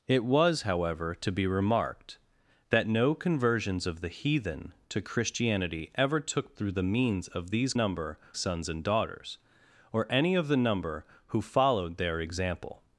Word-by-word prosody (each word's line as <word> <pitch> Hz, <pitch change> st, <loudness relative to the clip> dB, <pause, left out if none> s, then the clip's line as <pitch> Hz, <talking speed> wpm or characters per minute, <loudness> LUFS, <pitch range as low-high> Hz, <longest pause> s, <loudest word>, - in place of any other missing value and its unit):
It 130 Hz, -2 st, +4 dB
was, 150 Hz, +4 st, +5 dB
however, 85 Hz, -4 st, -1 dB
to 105 Hz, -, -3 dB
be 100 Hz, +1 st, 0 dB
remarked, 100 Hz, +4 st, 0 dB, 0.5 s
that 115 Hz, -2 st, +5 dB
no 115 Hz, +6 st, +4 dB
conversions 115 Hz, -, +1 dB
of 85 Hz, -2 st, -5 dB
the 90 Hz, -, -4 dB
heathen 105 Hz, -, -2 dB, 0.2 s
to -, -, -3 dB
Christianity 105 Hz, -9 st, -1 dB
ever 135 Hz, +4 st, +3 dB
took 145 Hz, -2 st, -4 dB
through 100 Hz, -2 st, -3 dB
the 95 Hz, 0 st, -1 dB
means 105 Hz, -5 st, +1 dB
of 85 Hz, 0 st, -8 dB
these 125 Hz, +5 st, +1 dB
number 90 Hz, -10 st, -1 dB
sons 85 Hz, -4 st, -2 dB
and 80 Hz, -1 st, -6 dB
daughters, -, -, -1 dB, 0.6 s
or 110 Hz, +1 st, -1 dB
any 155 Hz, +9 st, +4 dB
of 175 Hz, -5 st, +1 dB
the 145 Hz, -3 st, +4 dB
number 90 Hz, -10 st, -1 dB, 0.2 s
who 110 Hz, -, -1 dB
followed 110 Hz, -7 st, +2 dB
their 85 Hz, -3 st, -1 dB
example. 85 Hz, +2 st, -5 dB
105 Hz, 155 wpm, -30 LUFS, 85-125 Hz, 0.6 s, was